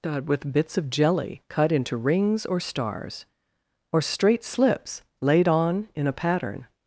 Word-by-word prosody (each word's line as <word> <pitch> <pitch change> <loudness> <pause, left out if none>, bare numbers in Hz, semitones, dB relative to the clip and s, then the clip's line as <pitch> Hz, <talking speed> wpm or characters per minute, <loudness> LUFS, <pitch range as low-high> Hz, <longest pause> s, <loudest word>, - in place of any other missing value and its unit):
Dot 145 -5 -4
with 145 -1 -2
bits 155 +4 0
of 160 -8 -1
jelly 150 +6 +1
cut 155 +1 +2
into 125 -4 0
rings 195 - +1
or 180 -1 -2
stars, 110 - -6 0.7
or 160 - +4
straight 210 +9 +2
slips 255 -2 0 0.2
laid 160 +6 +4
on 170 +6 +1
in 145 -1 -2
a 140 - +1
pattern. 170 -5 -3
160 Hz, 155 wpm, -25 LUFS, 140-180 Hz, 0.7 s, or